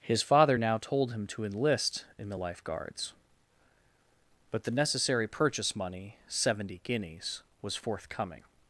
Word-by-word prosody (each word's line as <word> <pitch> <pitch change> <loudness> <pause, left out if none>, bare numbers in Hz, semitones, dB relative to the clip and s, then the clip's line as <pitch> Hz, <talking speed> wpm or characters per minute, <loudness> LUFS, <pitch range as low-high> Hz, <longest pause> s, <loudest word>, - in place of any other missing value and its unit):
His 115 -1 +3
father 140 0 +8
now 110 -1 +2
told 135 0 0
him 105 -3 -5
to 110 - -6
enlist 115 +6 +2
in 105 - -10
the 100 -2 -6
Life 90 -1 -7
Guards, - - -6 1.4
but - - -3
the 120 - -3
necessary 130 -4 +3
purchase 110 -4 +1
money, 95 +2 -8
seventy 100 -5 0
guineas, 100 -10 -4 0.2
was - - -4
forthcoming. - - -6
110 Hz, 140 wpm, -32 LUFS, 100-130 Hz, 1.4 s, father